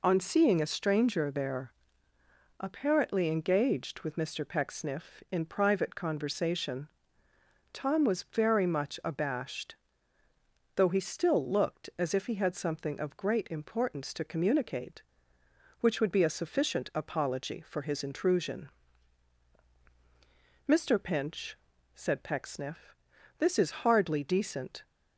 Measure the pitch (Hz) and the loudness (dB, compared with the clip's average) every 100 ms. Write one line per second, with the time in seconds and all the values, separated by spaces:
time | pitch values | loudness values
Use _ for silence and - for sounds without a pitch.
0 | 185 190 185 320 320 170 151 - 202 202 | 4 2 2 4 6 4 2 0 2 4
1 | 240 185 143 139 135 131 131 _ _ _ | 4 2 -2 -2 -2 -4 -6 _ _ _
2 | _ _ _ _ _ _ 190 - 285 302 | _ _ _ _ _ _ -10 -4 2 2
3 | - 196 165 160 160 190 262 147 - - | 4 2 2 2 2 4 4 0 -4 -8
4 | 160 156 160 - 147 160 139 - 151 139 | -6 -4 -4 -4 -4 -2 -4 -4 -6 -6
5 | - - - 175 160 - 202 202 165 - | -10 -20 -6 -4 -4 2 2 2 0 -2
6 | 170 151 147 - 170 170 - 127 151 _ | -4 -2 -4 -2 -2 -2 -4 -6 -10 _
7 | _ _ _ _ _ _ _ - 269 311 | _ _ _ _ _ _ _ -6 0 2
8 | 277 185 - - 220 220 180 160 143 - | 2 2 -2 0 2 4 2 0 -2 -6
9 | - 143 147 127 139 - - - _ _ | -6 -4 -4 -4 -6 -10 -12 -18 _ _
10 | _ _ _ _ _ _ _ - 185 190 | _ _ _ _ _ _ _ 2 2 2
11 | - - 349 226 135 202 175 _ - - | -2 0 2 2 2 0 0 _ -16 -6
12 | 175 196 - 202 190 180 175 160 151 143 | -2 -2 -2 -2 -2 0 -4 -4 -6 -4
13 | 147 - 196 226 - 156 - 226 247 143 | -8 -4 -2 0 -2 -8 -6 -4 -2 -4
14 | - - 160 160 175 294 240 127 - - | -10 -8 -6 0 2 2 0 -6 -8 -16
15 | _ _ _ _ _ _ _ _ 233 - | _ _ _ _ _ _ _ _ 0 2
16 | 214 202 160 - 165 - 302 - - 156 | 2 4 2 0 -2 0 0 -2 -4 -6
17 | - 165 143 127 - - - 151 135 143 | -4 -2 0 -2 -6 -10 -8 -6 -4 -4
18 | 139 135 185 180 156 123 143 _ _ _ | -6 -2 2 2 0 -8 -12 _ _ _
19 | _ _ _ _ _ _ _ _ - _ | _ _ _ _ _ _ _ _ -20 _
20 | _ _ _ _ _ _ - 320 - 208 | _ _ _ _ _ _ 2 2 4 0
21 | - 156 143 - - - _ _ _ - | 2 -2 -2 -8 -12 -14 _ _ _ -8
22 | - 139 - 143 - - 143 160 - _ | -2 -2 -2 -6 -4 -10 -10 -10 -20 _
23 | _ _ - _ 349 - 170 - 233 226 | _ _ -20 _ 0 2 0 2 4 4
24 | 170 156 143 185 214 139 127 - - _ | 4 -2 0 0 0 -6 -8 -12 -20 _
25 | _ | _